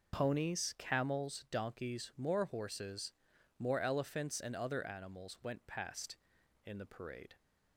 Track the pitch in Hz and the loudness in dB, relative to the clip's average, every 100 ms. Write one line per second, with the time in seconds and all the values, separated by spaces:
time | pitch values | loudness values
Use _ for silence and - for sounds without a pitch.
0 | _ - 139 147 160 175 - - - 131 | _ 4 6 6 4 2 0 -2 2 4
1 | 135 139 139 - - 120 113 - 123 120 | 4 2 -2 -6 -2 0 0 -2 -2 -2
2 | - - 139 196 196 117 104 - 98 98 | -6 -2 2 4 4 0 -2 -4 -4 -4
3 | - _ _ _ _ _ 123 131 117 139 | -6 _ _ _ _ _ 2 4 4 2
4 | 143 156 147 - 120 120 123 139 - 98 | 2 -2 0 -2 -2 -2 0 0 -2 -6
5 | 95 92 95 - 120 120 - - 92 - | -8 -8 -10 -8 -6 -6 -8 -6 -4 -6
6 | - - _ _ _ _ - 101 95 - | -8 -10 _ _ _ _ -10 -8 -8 -8
7 | 85 64 - - _ _ _ | -8 -8 -12 -18 _ _ _